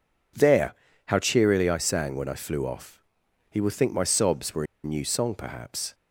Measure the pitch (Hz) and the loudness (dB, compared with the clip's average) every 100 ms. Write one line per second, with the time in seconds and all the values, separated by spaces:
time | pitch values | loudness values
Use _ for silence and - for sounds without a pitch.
0 | _ _ _ - 147 123 65 - _ _ | _ _ _ 4 6 6 2 -8 _ _
1 | - 98 - 120 107 95 90 82 - 92 | -2 0 2 4 4 4 2 0 -2 -2
2 | 71 67 67 65 - 73 64 60 - _ | -4 -4 -6 -8 -6 -4 -4 -6 -14 _
3 | _ _ _ _ _ 107 101 - 127 - | _ _ _ _ _ -2 -2 0 0 0
4 | 92 - 101 73 - 80 76 _ 76 76 | 0 2 2 0 -4 -6 -6 _ -4 -4
5 | 69 - 120 107 62 62 - - - _ | -2 -2 -4 -4 -10 -12 -12 -10 -10 _
6 | _ | _